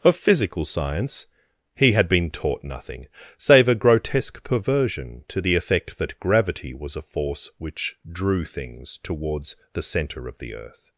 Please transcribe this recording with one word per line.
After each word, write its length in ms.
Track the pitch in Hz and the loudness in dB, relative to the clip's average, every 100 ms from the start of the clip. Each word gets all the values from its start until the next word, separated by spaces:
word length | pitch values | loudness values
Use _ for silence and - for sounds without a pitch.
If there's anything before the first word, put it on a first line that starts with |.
Of 120 | 175 | 4
physical 500 | 170 - 175 101 - | 4 2 2 2 -2
science 600 | 78 - 71 78 131 - - _ _ _ _ | -4 -2 -2 -2 -4 -6 -10 _ _ _ _
he 160 | - 135 | 2 4
had 160 | 104 90 | 4 4
been 220 | 92 85 | 2 0
taught 320 | - 78 - | -2 -4 -4
nothing, 420 | 71 65 - 64 - - - _ | -6 -10 -10 -14 -14 -20 -20 _
save 320 | - 139 120 | 8 8 8
a 60 | |
grotesque 680 | 113 120 113 - 139 - - | 4 4 4 2 -2 -4 -10
perversion 800 | - 120 101 139 127 - 62 60 - | -4 -2 0 0 -2 -4 -10 -14 -8
to 140 | 95 | -2
the 160 | 90 87 | 2 0
effect 420 | - 90 - - | 2 0 0 -6
that 200 | 80 - | -6 -4
gravity 540 | 92 110 92 80 85 | 2 2 2 -6 -10
was 240 | 69 73 78 | -10 -8 -10
a 60 | |
force 460 | - 76 73 71 - _ | -8 -4 -4 -4 -8 _
which 380 | 82 - - - - | -10 -6 -8 -10 -14
drew 340 | 85 98 95 | -2 0 0
things 540 | 80 73 64 60 62 - | -2 -8 -10 -12 -14 -14
towards 540 | - 80 76 76 71 - _ | -8 -4 -2 -4 -6 -14 _
the 100 | - | -6
centre 440 | - 85 76 - 62 | -2 -4 -4 -8 -12
of 120 | - | -12
the 160 | 62 | -12
earth. 320 | 55 58 - _ | -12 -14 -20 _